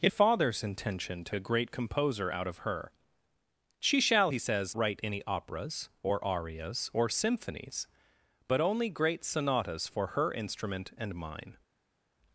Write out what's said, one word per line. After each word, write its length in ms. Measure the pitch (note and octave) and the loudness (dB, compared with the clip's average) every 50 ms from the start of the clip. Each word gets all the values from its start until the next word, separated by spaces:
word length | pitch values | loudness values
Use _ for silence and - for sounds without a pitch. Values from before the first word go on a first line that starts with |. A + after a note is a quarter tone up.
It 100 | - | 6
father's 560 | - - - G3+ A3 A#3+ G3+ D#3 B2 A2 - | 4 6 8 6 6 8 4 4 2 2 0
intention 600 | - G#2 G2 - - A2 G2 F2+ - - F2+ F2 E2+ | -4 -4 -4 -2 -2 -2 -2 -2 -4 -6 -6 -6 -4
to 120 | - - | -4 -4
a 60 | G2 | -4
great 300 | F#2+ - A#2 A#2 A#2+ - | 0 0 0 0 0 -2
composer 600 | - - B2 G#2+ - D3 D3 D3 A#2+ G2+ G2 F2+ | -4 -6 -4 -2 0 2 2 2 2 0 -2 -2
out 160 | - F2+ F2+ | 0 -2 -2
of 120 | F2+ F2 - | -4 -6 -4
her. 340 | - A2+ F#2+ E2 - - _ _ _ _ _ _ _ _ _ _ _ _ _ _ _ _ _ _ | -4 -4 -2 -2 -6 -10 _ _ _ _ _ _ _ _ _ _ _ _ _ _ _ _ _ _
'She 180 | - - - C#4 | 0 2 2 4
shall,' 320 | B3 - A3+ G#3+ G3 E3 | 4 6 6 6 6 4
he 80 | C3+ | 2
says, 400 | A#2+ - - A2 G2+ G2 F#2 - | 0 0 2 2 2 0 0 0
'write 240 | A2+ A2+ G#2+ G2+ - | 0 0 0 0 -2
any 200 | - G#2+ G2+ G2+ - | -2 -4 -4 -4 -2
operas, 640 | - G2 F2+ - - F2 D#2+ G2+ D#3 - - - - _ _ | -2 -4 -4 -4 -4 -6 -6 -6 -6 -6 -8 -10 -12 _ _
or 200 | - F#2+ G2+ - | 0 0 0 2
arias, 680 | - G2 F#2 F2 E2 D#2+ D#2+ D#2+ D#2+ E2+ A#2+ - - - | 2 0 0 0 -2 -4 -6 -6 -6 -6 -6 -6 -8 -2
or 160 | - A#2 A#2 A2+ | 0 0 0 2
symphonies, 800 | - - - A3 B3 A3+ - - - - - - - - - _ _ _ _ _ _ _ _ _ _ _ _ | 0 0 0 0 0 -2 -4 -8 -8 -8 -10 -10 -10 -10 -12 _ _ _ _ _ _ _ _ _ _ _ _
but 140 | - B2+ C3+ | 0 2 4
only 300 | D#3 F#3 G#3+ A#3 A#3 A3 | 4 2 2 0 -2 -2
great 340 | D#3+ - D#3 D#3+ E3+ - - | 0 2 2 2 2 0 -6
sonatas 640 | - - D#3 C#3+ C#3+ C3 A#2+ G2 F2+ E2 D#2+ - | -4 -2 0 2 4 2 2 2 0 -4 -4 -6
for 220 | - - A2 G2 - | -4 -2 -2 -2 0
her 220 | - C#3+ D3+ F3 | 2 0 0 0
instrument 600 | - A2 A2 G2 - - - G2+ F#2+ F#2 - - - - | 0 -2 -4 -4 -4 -4 -4 -4 -2 -4 -6 -8 -8 -8
and 160 | A#2 G#2 F2 | -6 -6 -4
mine!' 420 | F2 E2 D#2 D#2 - - - - - _ _ _ _ _ _ _ _ _ _ _ _ _ _ | -6 -6 -8 -8 -10 -12 -14 -18 -20 _ _ _ _ _ _ _ _ _ _ _ _ _ _